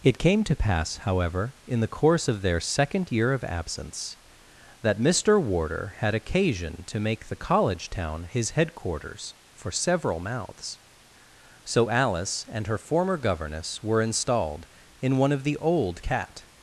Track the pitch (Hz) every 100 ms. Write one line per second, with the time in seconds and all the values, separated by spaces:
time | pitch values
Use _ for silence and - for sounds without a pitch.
0 | 143 117 165 208 214 143 107 85 80 -
1 | - 92 87 90 113 - - 117 110 -
2 | 151 170 - 107 95 85 - - 143 196
3 | 180 113 117 135 - 85 - - - -
4 | - - - - - - - - 110 101
5 | 131 180 - 214 127 87 78 82 92 -
6 | 110 110 - 185 190 95 82 - 87 110
7 | 107 110 - - - 185 160 87 - -
8 | 82 80 85 123 113 - 165 - 95 76
9 | - - - - - - 101 - - 175
10 | 147 85 92 123 92 - - - - -
11 | - - - - - - - 123 113 120
12 | 131 85 95 - - 110 101 - - 160
13 | 185 180 117 82 78 78 - - 107 110
14 | 113 107 - 120 80 78 - - - -
15 | 131 135 139 143 139 143 151 170 98 85
16 | - 123 92 - - -